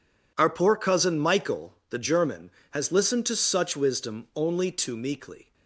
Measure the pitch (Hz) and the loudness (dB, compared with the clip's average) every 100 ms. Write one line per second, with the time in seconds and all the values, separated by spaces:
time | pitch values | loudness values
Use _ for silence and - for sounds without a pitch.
0 | _ _ _ - 156 - 185 214 190 185 | _ _ _ 2 2 4 2 4 2 2
1 | 180 160 156 196 - 92 85 _ _ 120 | 2 2 2 2 0 -6 -8 _ _ -6
2 | 113 170 160 90 90 _ _ 151 - 180 | 0 2 2 -2 -14 _ _ -6 0 2
3 | 202 247 233 226 - 180 175 147 139 120 | 2 0 -2 0 0 0 0 0 0 0
4 | 117 110 - 156 160 175 185 175 - 113 | -6 -10 -10 -4 -2 0 -2 -2 -4 -4
5 | 135 139 - 78 _ _ | -6 -8 -12 -20 _ _